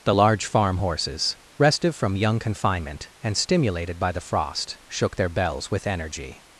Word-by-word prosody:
The -, -, +4 dB
large 105 Hz, 0 st, +5 dB
farm 95 Hz, -4 st, +2 dB
horses, 90 Hz, -4 st, -1 dB, 0.2 s
restive 150 Hz, +3 st, +4 dB
from 100 Hz, -8 st, -1 dB
young 110 Hz, +3 st, +2 dB
confinement 90 Hz, -9 st, -3 dB
and 105 Hz, -4 st, -1 dB
stimulated 90 Hz, -, +1 dB
by 90 Hz, 0 st, 0 dB
the 90 Hz, -, -6 dB
frost, -, -, -3 dB
shook -, -, -1 dB
their 90 Hz, -, 0 dB
bells 85 Hz, -, -2 dB
with -, -, -2 dB
energy. 80 Hz, -6 st, -6 dB
95 Hz, 165 wpm, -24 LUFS, 90-110 Hz, 0.2 s, large